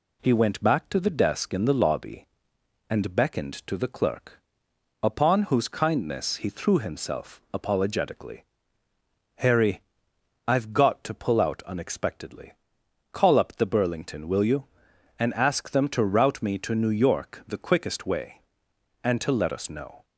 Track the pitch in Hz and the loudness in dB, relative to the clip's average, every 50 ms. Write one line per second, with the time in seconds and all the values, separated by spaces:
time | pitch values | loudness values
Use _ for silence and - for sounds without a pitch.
0 | _ _ _ _ - 131 120 110 113 107 98 - - 107 127 160 _ _ - 190 | _ _ _ _ 2 2 4 4 4 2 0 2 2 2 2 2 _ _ -2 0
1 | 175 208 165 131 98 78 73 - - _ 95 92 104 131 143 127 98 78 76 64 | 0 0 2 2 2 2 2 -2 -6 _ -2 0 0 2 2 4 4 2 2 0
2 | - 53 57 60 _ _ _ _ _ _ _ _ _ _ _ _ _ _ 110 107 | -4 -10 -14 -14 _ _ _ _ _ _ _ _ _ _ _ _ _ _ -2 -2
3 | 95 90 90 110 127 147 - - 73 69 69 - _ - 101 90 120 127 - - | -2 0 0 0 0 0 -2 -6 -8 -6 -10 -12 _ -8 -4 -4 -4 -6 -2 -2
4 | - 78 58 - _ - - _ _ _ _ _ _ _ _ _ _ _ _ _ | -2 -2 -2 -6 _ -20 -20 _ _ _ _ _ _ _ _ _ _ _ _ _
5 | - 110 - - 147 160 185 202 208 - - 120 110 - - - 160 160 160 135 | -2 -2 0 2 4 4 4 2 2 2 0 0 0 -2 -2 0 0 0 0 -2
6 | 85 76 69 64 - - - - - 101 - - - 107 196 147 107 90 76 - | -2 -4 -6 -6 -6 -6 -6 -4 -6 -8 -8 -2 0 2 2 2 0 -4 -8 -8
7 | - - 73 62 - - - - _ _ - 98 - - 104 95 98 101 104 95 | -6 -6 -6 -8 -8 -14 -20 -20 _ _ -10 -8 -2 -2 0 0 0 0 0 -4
8 | 76 - - _ - 58 57 - _ _ _ _ _ _ _ _ _ _ _ _ | -4 -4 -8 _ -12 -14 -14 -14 _ _ _ _ _ _ _ _ _ _ _ _
9 | _ _ _ _ _ _ _ - - 127 120 117 110 104 92 - _ _ _ _ | _ _ _ _ _ _ _ 0 2 2 4 4 4 2 0 -4 _ _ _ _
10 | _ _ _ _ _ _ _ _ _ - 127 131 110 110 107 135 143 127 104 _ | _ _ _ _ _ _ _ _ _ 0 0 0 0 0 2 4 4 4 4 _
11 | - - 107 _ - - 117 113 92 78 71 - - - 92 87 85 - - - | -10 -10 -10 _ 0 0 2 2 2 0 -2 -6 -10 -10 -8 -8 -8 -8 -8 -4
12 | - 85 - _ - - - - - - _ _ _ _ _ _ _ _ _ _ | -4 -6 -4 _ -16 -16 -16 -18 -20 -20 _ _ _ _ _ _ _ _ _ _
13 | _ _ - - - 185 151 117 95 - - - 117 92 - 107 95 87 85 80 | _ _ -2 2 4 6 6 4 2 0 -2 -4 -2 0 2 0 0 0 -2 -6
14 | 80 - - 76 76 82 92 98 104 110 131 143 135 _ _ _ _ _ _ _ | -10 -12 -12 -12 -4 -2 0 2 2 2 0 -2 -2 _ _ _ _ _ _ _
15 | _ _ _ - 117 120 - 107 123 143 139 - - - - 139 139 143 - 127 | _ _ _ -4 -2 -2 0 0 0 0 0 -4 -8 0 0 0 0 2 0 0
16 | 110 98 92 107 127 139 135 - - 104 98 95 - - 113 110 113 110 107 104 | 0 2 4 4 2 2 0 -2 -4 -4 -4 -4 -4 -4 -2 0 0 0 2 2
17 | 120 135 101 69 67 _ - - - - 107 - - - 180 170 - 95 - - | 2 2 2 0 -4 _ -18 -20 -10 -10 -10 -10 0 0 0 0 0 -6 -8 -8
18 | - 98 90 76 65 - - _ _ _ _ _ _ _ _ _ _ _ _ _ | -4 -4 -4 -4 -4 -10 -16 _ _ _ _ _ _ _ _ _ _ _ _ _
19 | - 123 123 117 - - 135 110 92 82 67 - - - 78 76 69 - - - | -2 0 0 0 0 0 0 2 0 0 -2 -6 -10 -12 -12 -12 -12 -14 -16 -20
20 | _ _ _ | _ _ _